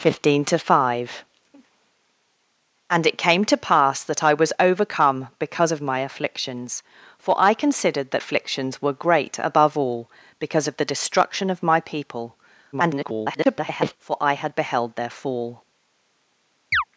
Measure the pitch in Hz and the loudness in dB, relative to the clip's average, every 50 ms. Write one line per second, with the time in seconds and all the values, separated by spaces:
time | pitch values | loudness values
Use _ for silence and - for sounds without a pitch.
0 | - 160 - - - 156 143 143 147 - 170 156 - - 180 151 135 123 120 120 | 2 0 0 2 2 2 4 4 2 0 0 -2 2 4 4 4 4 2 0 -2
1 | 123 123 - - - _ _ _ _ _ _ 285 _ _ _ _ _ _ _ _ | -6 -8 -12 -16 -18 _ _ _ _ _ _ -20 _ _ _ _ _ _ _ _
2 | _ _ _ _ _ _ _ _ _ _ _ _ _ _ _ _ _ _ 175 170 | _ _ _ _ _ _ _ _ _ _ _ _ _ _ _ _ _ _ 0 2
3 | 160 - - - - 185 170 180 208 - 294 247 - - 185 156 139 135 135 - | 2 2 0 2 2 4 4 4 4 2 0 0 2 2 4 4 4 4 2 -2
4 | - - 151 - 160 151 151 147 160 156 - - - 185 185 180 208 - - - | -6 -4 -4 2 2 2 4 4 2 0 2 2 2 2 4 2 -2 -2 2 2
5 | 156 139 131 131 131 123 _ _ 156 - - - 170 160 160 147 147 139 131 131 | 4 4 2 0 -8 -10 _ _ -8 -8 0 0 0 0 0 -4 -4 -4 -4 -4
6 | 135 135 - - 147 - _ - - 139 127 123 123 120 - - _ _ _ - | -4 -6 -6 -6 -6 -6 _ -8 -10 -8 -8 -10 -10 -10 -12 -12 _ _ _ -20
7 | - - - _ _ - 180 - 175 196 220 - - 294 269 - - 175 147 143 | -20 -20 -20 _ _ -2 2 4 4 4 4 2 0 0 0 2 -2 0 0 0
8 | 139 - - 120 - - 147 147 - - - - 131 131 131 - - 143 139 _ | -4 -2 -4 -4 -4 -2 -4 -4 -4 -4 -6 -4 -4 -4 -6 -2 -2 -2 -2 _
9 | - 170 170 151 123 - - - - 160 - 156 151 151 - 151 139 123 120 117 | 2 2 2 2 2 -2 -6 -4 -4 0 4 4 4 4 2 0 -2 -2 -2 -6
10 | 117 _ _ - - - _ _ 156 - - 160 139 147 127 - 139 - 139 - | -8 _ _ -20 -20 -20 _ _ -10 -2 -2 -2 -2 -2 -4 -4 -4 -4 -2 -6
11 | - - - 190 175 - - - 196 190 185 - - 170 160 165 - - - 151 | -6 -2 0 0 0 0 -2 -4 -4 -4 -4 -2 0 2 2 2 0 -4 -8 -8
12 | 143 _ - 120 117 117 _ _ _ _ _ _ _ _ - 139 175 170 143 139 | -8 _ -10 -10 -10 -10 _ _ _ _ _ _ _ _ -2 0 0 0 0 -4
13 | - - 113 110 107 135 - 139 - 277 220 - 151 - - - 175 - - _ | -6 -6 -6 -4 -4 -6 -4 0 0 0 0 -2 -8 -8 -2 -4 -4 -4 -4 _
14 | _ - 156 - 147 143 143 143 - 151 - - 147 - 143 127 117 117 113 117 | _ -8 -4 0 0 0 0 0 -4 -6 -4 -4 -4 -2 -2 -2 -2 -2 -6 -8
15 | 120 120 - - - 143 127 120 120 120 120 120 _ _ _ _ _ _ _ _ | -8 -8 -10 -8 -6 -6 -4 -4 -6 -8 -10 -14 _ _ _ _ _ _ _ _
16 | _ _ _ _ _ _ _ _ _ _ _ _ _ _ - - - _ _ | _ _ _ _ _ _ _ _ _ _ _ _ _ _ -4 -4 -4 _ _